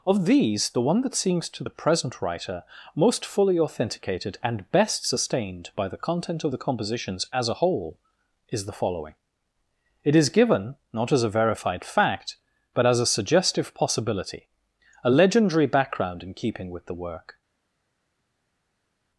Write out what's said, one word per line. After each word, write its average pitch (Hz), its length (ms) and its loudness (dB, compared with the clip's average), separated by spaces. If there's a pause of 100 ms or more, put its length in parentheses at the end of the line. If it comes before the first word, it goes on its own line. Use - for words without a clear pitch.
Of 190 200 2
these, 165 460 2
the 127 100 0
one 165 200 2
that 269 140 -4
seems 180 340 0
to - 140 -12
the 123 80 -8
present - 520 -2
writer 87 420 -6 (320)
most 202 300 2
fully 196 340 2
authenticated 107 840 -4
and 117 300 -4
best 208 340 2
sustained 98 720 -4
by 95 140 -2
the - 80 -10
content 170 460 -4
of 143 100 -2
the 123 60 -6
compositions 107 760 -4
as 127 160 -2
a 110 60 -2
whole 131 440 -2 (520)
is 104 160 -6
the 104 80 -10
following. 80 400 -6 (920)
It 143 100 4
is 156 160 6
given, 143 460 2 (160)
not 113 200 -2
as 123 120 4
a 113 60 0
verified 107 540 0
fact, - 520 -2 (380)
but 123 120 2
as 123 140 4
a 120 60 0
suggestive 147 680 0
possibility, 110 760 -4 (560)
a 123 60 4
legendary 165 560 6
background 95 560 -2
in 92 120 -12
keeping 101 360 -6
with 87 160 -12
the 90 80 -8
work. 85 420 -10 (1800)